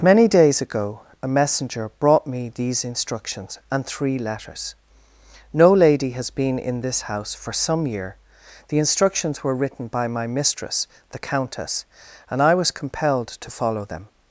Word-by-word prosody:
Many 200 +6 +8
days 155 -9 +6
ago 105 -4 -6 0.2
a 130 - -6
messenger 135 -5 0
brought 150 +2 +5
me 125 -3 -7
these 125 +1 -2
instructions 115 -5 -5
and 135 -1 -2
three 135 -2 -3
letters. 110 -3 -7 0.8
No 165 +4 +8
lady 150 -8 +5
has 125 0 -5
been 135 -1 -1
in 125 -1 -5
this 130 0 -1
house 105 -1 -6
for 115 - -10
some 160 +5 +1
year; 100 -6 -6 0.5
the 150 - +1
instructions 160 0 +2
were 135 -2 0
written 130 -2 -5
by 120 +1 -2
my 115 0 -4
mistress, 135 +5 0 0.2
the - - -11
Countess, 135 -3 -4 0.5
and 125 +2 -1
I 160 +4 +6
was 180 -2 +3
compelled 140 -4 -2
to - - -12
follow 110 -4 -3
them." 95 +1 -13
130 Hz, 160 wpm, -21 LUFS, 115-145 Hz, 0.8 s, Many